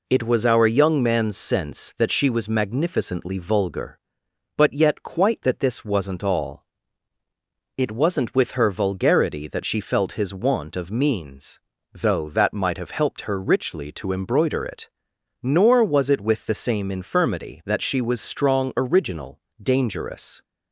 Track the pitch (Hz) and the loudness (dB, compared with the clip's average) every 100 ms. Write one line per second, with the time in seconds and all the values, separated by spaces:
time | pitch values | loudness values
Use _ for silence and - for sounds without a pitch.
0 | _ 127 113 117 117 117 113 117 156 156 | _ 0 2 2 4 4 4 4 4 4
1 | 120 117 110 101 - 113 76 - - - | 2 2 0 0 0 0 -2 -4 -6 -2
2 | 113 - 139 117 104 110 104 120 170 - | 0 2 2 0 0 0 0 -2 -2 -2
3 | - 90 92 95 87 107 92 71 58 - | -2 -4 -4 -6 0 2 2 -4 -8 -14
4 | _ _ _ _ _ - 151 143 151 - | _ _ _ _ _ 0 0 4 2 2
5 | - - 202 220 131 117 131 - 104 101 | -8 0 0 2 -2 0 -2 -2 0 -2
6 | 95 90 101 87 69 69 _ _ _ _ | 0 -4 0 0 -2 -10 _ _ _ _
7 | _ _ _ _ _ _ _ - 127 110 | _ _ _ _ _ _ _ -4 -4 0
8 | 165 170 120 131 123 - 110 92 98 98 | 0 0 0 2 0 2 0 2 -2 2
9 | 131 170 95 76 73 85 - 110 - 120 | 2 4 2 -2 -6 -4 -2 -4 -2 0
10 | 95 - 98 95 123 110 76 92 85 113 | 0 -2 -4 -2 -2 -2 -4 -8 -6 -2
11 | 147 104 73 69 - - _ _ _ 90 | 0 0 -6 -10 -12 -12 _ _ _ -2
12 | 110 92 78 76 104 101 92 87 90 - | 0 0 0 0 0 2 -2 -2 -8 -2
13 | 151 - - 98 98 196 - 80 73 - | -2 -2 -6 -4 0 -2 -2 -8 -8 -6
14 | 95 95 95 131 165 78 65 - - _ | -4 -4 0 0 0 -2 -6 -10 -18 _
15 | _ _ _ _ 123 151 214 247 214 143 | _ _ _ _ 0 4 4 4 4 2
16 | 131 143 104 107 - 107 - 107 98 95 | 4 2 2 0 0 -2 0 0 -2 -4
17 | 90 180 156 87 57 78 - 107 - 131 | -2 0 0 -2 -8 -12 -4 -2 0 -2
18 | 117 123 - - 139 135 131 - 127 175 | 0 -2 -2 0 2 2 0 -2 2 2
19 | 143 82 67 - _ _ 104 131 120 87 | 0 -6 -8 -14 _ _ 0 2 0 -2
20 | 62 52 - - _ _ _ | -6 -6 -8 -10 _ _ _